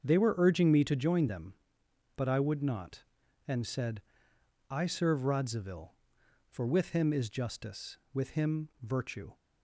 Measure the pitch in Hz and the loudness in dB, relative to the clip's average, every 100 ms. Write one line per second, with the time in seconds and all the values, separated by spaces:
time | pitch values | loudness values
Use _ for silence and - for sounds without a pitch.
0 | 127 175 220 180 180 180 170 151 143 143 | 4 4 4 6 4 6 6 6 4 0
1 | 147 175 135 92 82 - _ _ _ _ | 2 2 0 -2 -8 -16 _ _ _ _
2 | _ - 127 135 143 147 139 110 90 - | _ -4 0 0 0 0 -2 -4 -8 -18
3 | _ _ _ _ - 127 113 - 120 110 | _ _ _ _ -6 -4 -4 -4 -4 -6
4 | _ _ _ _ _ _ _ 139 170 - | _ _ _ _ _ _ _ -4 -4 0
5 | 170 147 131 139 127 113 95 87 80 _ | 2 2 2 0 -2 -6 -6 -10 -14 _
6 | _ _ _ _ _ - 120 175 175 170 | _ _ _ _ _ -4 0 0 0 0
7 | 156 147 113 - 120 - 107 98 - - | 2 0 -2 -4 -6 -6 -12 -12 -16 -18
8 | _ 135 131 156 156 156 156 _ 110 131 | _ -6 -2 0 0 -2 -6 _ -4 -4
9 | - - 90 - _ _ | -4 -10 -14 -16 _ _